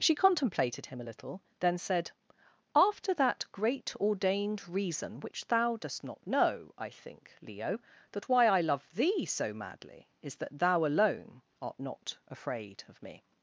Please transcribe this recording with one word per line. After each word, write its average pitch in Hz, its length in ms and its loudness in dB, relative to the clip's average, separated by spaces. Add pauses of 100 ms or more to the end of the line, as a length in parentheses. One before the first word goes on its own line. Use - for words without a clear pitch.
She 311 140 4
contemplated 185 720 2
him 127 120 -8
a 120 40 -8
little, 123 400 -10 (180)
then 175 180 2
said 175 340 -2 (640)
"After 381 420 4
that 254 360 0
great 233 480 -2
ordained 202 640 0
reason 170 540 -4
which - 280 -10
thou 233 280 2
dost - 280 -8
not 123 220 -10
know, 135 520 0
I 110 100 -6
think, - 540 -16
Leo, 113 380 -4 (320)
that - 180 -8
why 247 160 6
I 190 160 6
love 151 320 2
thee 294 320 2
so 113 260 -2
madly - 560 -12 (140)
is 147 140 -8
that 143 220 -8
thou 175 280 4
alone 143 560 0 (180)
art 127 200 -8
not - 360 -8 (120)
afraid 113 600 -8
of - 140 -20
me. 87 220 -14 (180)